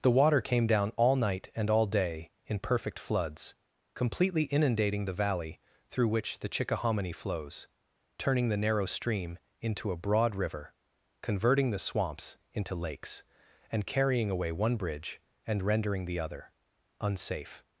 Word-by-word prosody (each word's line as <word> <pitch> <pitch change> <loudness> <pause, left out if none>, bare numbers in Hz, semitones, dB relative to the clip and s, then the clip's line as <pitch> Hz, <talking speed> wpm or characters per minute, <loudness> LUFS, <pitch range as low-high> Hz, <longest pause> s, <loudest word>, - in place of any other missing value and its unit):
The 130 - +6
water 140 +2 +6
came 120 +1 +2
down 105 -2 +3
all 125 +3 +5
night 100 -7 -1
and 110 -1 -1
all 110 +1 +5
day 90 -6 -1
in 105 - -3
perfect - - -1
floods, 75 -3 -1 0.4
completely 160 - +1
inundating 115 -9 +2
the 95 - -3
valley 90 -5 -2 0.3
through 125 -2 +2
which 110 -1 -1
the - - -5
Chickahominy 105 -6 0
flows, 80 -3 -3 0.5
turning 125 -3 +2
the 105 - +1
narrow 105 -1 +1
stream 90 -8 -1 0.2
into 110 -2 -2
a 90 - -4
broad 105 +5 +2
river, 75 -6 -4 0.5
converting 125 +7 +3
the 100 -4 -2
swamps - - +1
into 95 -2 -3
lakes, 85 -5 -2 0.5
and 105 -2 -1
carrying 130 -1 +2
away 90 -3 -1
one 110 +8 +1
bridge 80 -8 -5 0.2
and 105 -3 -1
rendering 105 -2 +1
the 90 0 -3
other 80 -1 -7 0.5
unsafe. 100 -3 0
105 Hz, 150 wpm, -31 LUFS, 95-115 Hz, 0.5 s, The